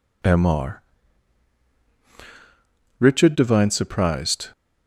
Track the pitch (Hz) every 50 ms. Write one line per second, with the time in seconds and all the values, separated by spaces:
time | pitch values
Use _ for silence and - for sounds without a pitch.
0 | _ _ _ _ - 98 87 87 87 87 80 73 65 67 - - _ _ _ _
1 | _ _ _ _ _ _ _ _ _ _ _ _ _ _ _ _ _ _ _ _
2 | _ _ _ - - - - - - _ _ _ _ _ _ _ _ _ _ _
3 | 120 135 135 - 170 165 151 - 131 117 113 104 104 101 - - 95 - - -
4 | 92 85 78 67 78 - - _ - - _ _ _ _ _ _ _